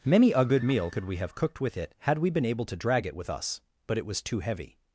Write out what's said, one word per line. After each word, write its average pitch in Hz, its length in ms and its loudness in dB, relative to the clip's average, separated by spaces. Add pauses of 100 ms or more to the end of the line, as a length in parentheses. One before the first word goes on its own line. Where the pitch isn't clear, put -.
Many 208 280 6
a 131 140 4
good 127 200 2
meal 113 280 0
could 92 180 -6
we 95 100 -4
have 87 200 -6
cooked - 260 -2
with 120 160 -4
it 82 220 -8
had 151 180 0
we 175 120 0
been 160 140 0
able 117 220 -2
to - 100 -8
drag 117 300 0
it 78 100 -8
with 90 140 -8
us, - 320 -8 (240)
but 110 100 -2
it 101 80 -2
was 98 180 -6
too - 180 -4
heavy. 87 380 -8 (160)